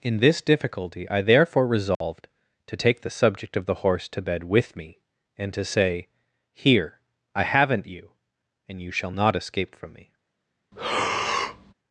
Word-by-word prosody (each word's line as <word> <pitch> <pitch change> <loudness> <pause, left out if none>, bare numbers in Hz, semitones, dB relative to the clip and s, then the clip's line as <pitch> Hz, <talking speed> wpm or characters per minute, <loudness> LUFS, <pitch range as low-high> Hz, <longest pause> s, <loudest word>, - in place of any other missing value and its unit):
"In 115 -3 -2
this 150 +9 +5
difficulty 95 - -1
I 100 -1 +1
therefore 130 +5 +5
resolved 95 -8 -2 0.4
to - - -9
take 120 0 +2
the - - -7
subject 100 -3 0
of 100 -3 -3
the 95 - -1
horse 90 0 -1
to 100 - -7
bed 85 -2 -4
with 105 +7 +1
me, 80 -1 -15 0.4
and 100 -1 -7
to 100 - -4
say, 90 -1 0 0.5
'Here - - +3 0.4
I - - +2
haven't 135 -6 +3
you 90 -3 -16 0.6
and 95 -2 -13
you 90 0 -11
shall 90 -1 -3
not 105 +4 +2
escape 95 -2 -5
from - - -17
me.' - - -26
100 Hz, 155 wpm, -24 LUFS, 90-115 Hz, 0.6 s, this